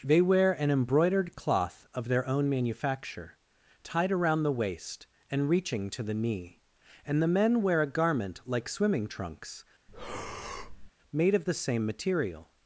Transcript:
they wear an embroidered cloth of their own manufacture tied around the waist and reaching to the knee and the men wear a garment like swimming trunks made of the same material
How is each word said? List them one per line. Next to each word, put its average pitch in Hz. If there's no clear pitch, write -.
they 147
wear 185
an 147
embroidered 160
cloth -
of 117
their 123
own 143
manufacture 123
tied 175
around 160
the 151
waist 104
and 143
reaching 123
to 113
the 107
knee 107
and 147
the 165
men 220
wear 180
a 147
garment 135
like 123
swimming 180
trunks -
made 170
of 180
the 175
same 117
material 107